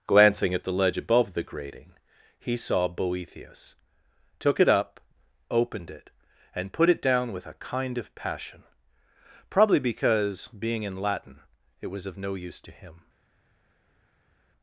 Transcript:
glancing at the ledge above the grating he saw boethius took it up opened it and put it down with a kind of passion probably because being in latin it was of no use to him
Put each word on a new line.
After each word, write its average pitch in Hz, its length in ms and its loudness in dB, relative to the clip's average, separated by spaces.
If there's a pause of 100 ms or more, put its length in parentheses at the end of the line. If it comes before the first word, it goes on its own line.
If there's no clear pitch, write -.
glancing 101 460 6
at 90 100 -2
the 92 100 -2
ledge 92 240 2
above 104 360 2
the 85 100 -2
grating 71 500 -10 (460)
he 120 180 -4
saw 92 300 0
boethius 90 880 -6 (640)
took 143 200 0
it 175 80 6
up 101 320 2 (520)
opened 110 400 0
it - 180 -16 (460)
and 95 180 -6
put 165 160 4
it 170 100 2
down 127 320 0
with 92 140 -8
a 76 100 -12
kind 127 440 -6
of - 160 -12
passion - 480 -10 (880)
probably 202 260 4
because 113 720 0
being 113 340 -4
in 98 160 -6
latin 95 440 -4 (400)
it 104 60 -8
was 92 200 -6
of 87 100 -8
no 98 160 -4
use 87 280 -8
to - 100 -16
him 82 320 -18 (1600)